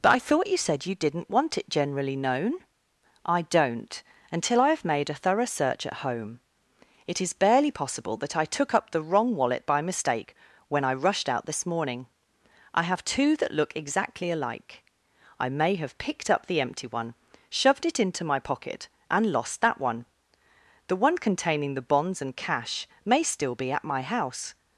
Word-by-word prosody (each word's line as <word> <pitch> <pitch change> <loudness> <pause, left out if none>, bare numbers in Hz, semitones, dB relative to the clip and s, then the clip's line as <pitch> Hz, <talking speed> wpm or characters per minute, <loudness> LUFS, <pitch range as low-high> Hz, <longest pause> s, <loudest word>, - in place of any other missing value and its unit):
"But - - +9
I - - +5
thought 300 - +2
you 375 -2 +2
said 155 - 0
you 190 - -2
didn't 165 0 -2
want 265 +8 +2
it - - -10
generally 140 -2 -1
known." 135 - -1 0.6
"I 175 0 +2
don't, 150 -8 +1 0.3
until 205 +9 +2
I 270 +3 +7
have 315 0 +1
made 150 -4 0
a 150 - -10
thorough 190 - +2
search 145 - -1
at - - -7
home. 115 -2 -5 0.7
It 175 - -2
is 185 -2 -3
barely 255 +9 +6
possible 135 - -5
that 145 +3 -5
I 155 - +3
took 275 - -1
up 225 - +2
the 165 - 0
wrong 205 +9 +3
wallet 125 - 0
by 145 -1 +3
mistake 150 - -2 0.3
when 145 -1 +1
I 130 0 +2
rushed 185 +9 +1
out - - -1
this 155 +3 -2
morning. 145 -8 -3 0.7
I 165 - +3
have 185 +1 -2
two 290 +4 +3
that - - 0
look 150 -1 -1
exactly 165 +3 -3
alike. 160 -3 -6 0.6
I 125 - 0
may 155 +8 +2
have 145 -9 -7
picked 300 +1 -5
up - - +3
the 175 -4 +1
empty 130 0 -4
one, 115 -1 -6 0.4
shoved 270 +4 +4
it 335 -3 0
into 185 -6 0
my 145 -4 +1
pocket, 130 - -7 0.2
and 205 +2 +3
lost - - -2
that 230 -7 +4
one. 120 -2 -2 0.8
The 185 - 0
one 280 - +4
containing 165 - 0
the 135 - -5
bonds 145 +7 +1
and 130 -2 -7
cash - - -3 0.2
may 255 +9 +4
still 140 - -1
be 130 0 -3
at - - -1
my 135 -2 -3
house. 130 - -4
165 Hz, 190 wpm, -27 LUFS, 135-210 Hz, 0.8 s, But